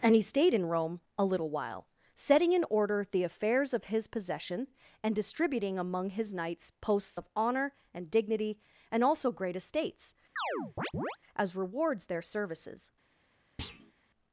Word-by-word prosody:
And 225 -2 +8
he 225 - +8
stayed 285 - +5
in 190 -6 +3
Rome 165 +1 0 0.2
a 200 - +4
little 185 -5 +1
while, 150 -1 -5 0.3
setting 305 +5 +6
in 355 -2 +5
order 205 -1 +3
the 185 -1 +2
affairs 225 +10 +2
of 240 - 0
his 220 +1 0
possession, 210 +1 -4 0.4
and 220 0 +1
distributing 215 - 0
among 185 +1 -2
his 210 +1 -3
knights 170 -1 -4
posts 200 -4 +1
of 175 - -8
honor 255 +6 +2 0.2
and 175 -2 -9
dignity, 215 -1 +1 0.3
and 230 +1 +3
also 275 -1 +4
great 185 -4 -4
estates, 305 - -3 1.2
as 195 -3 0
rewards 215 - -1
their 175 -3 -3
services. 165 -3 -4
210 Hz, 140 wpm, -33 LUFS, 180-240 Hz, 1.2 s, And